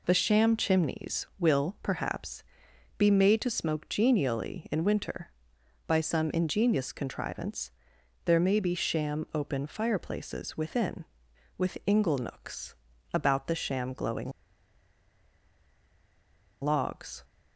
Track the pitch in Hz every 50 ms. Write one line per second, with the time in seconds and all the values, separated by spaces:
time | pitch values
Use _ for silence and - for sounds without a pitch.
0 | _ - 180 - - - 208 214 220 226 226 - - - 190 190 170 135 - -
1 | 50 - - - - _ _ - 180 160 143 139 139 170 - _ - - 180 -
2 | - - - - - - - - - - _ _ - - - - - - - _
3 | 208 208 202 196 196 196 220 220 - 247 - - - 160 156 156 - _ - -
4 | 220 262 262 202 139 127 117 113 - 53 - - - - - 156 170 202 214 208
5 | - - - - 170 - _ _ _ _ _ _ _ _ _ _ _ - 160 160
6 | 160 - - 160 160 156 - 160 170 156 - 208 226 247 208 135 131 - - -
7 | 143 131 - - - - - - - 196 - - - - _ _ _ _ _ _
8 | _ _ _ _ _ 175 170 165 175 185 202 214 185 175 180 - - - - 156
9 | 151 147 147 156 151 _ - 151 143 _ 143 135 139 156 - - 220 233 226 175
10 | - - - 143 - - - 64 - - - - 156 - - 240 214 - - -
11 | 160 _ _ _ _ _ _ _ _ _ _ - 185 180 - - - - 208 214
12 | 202 175 147 123 123 - - - _ - - - - - - _ _ _ _ _
13 | _ _ - 160 139 143 135 139 - - 165 - - - 139 131 123 127 139 -
14 | 123 117 117 - 120 135 - _ _ _ _ _ _ _ _ _ _ _ _ _
15 | _ _ _ _ _ _ _ _ _ _ _ _ _ _ _ _ _ _ _ _
16 | _ _ _ _ _ _ _ _ _ _ _ _ 139 147 151 143 127 - - -
17 | - - - - - _ _ _ _ _ _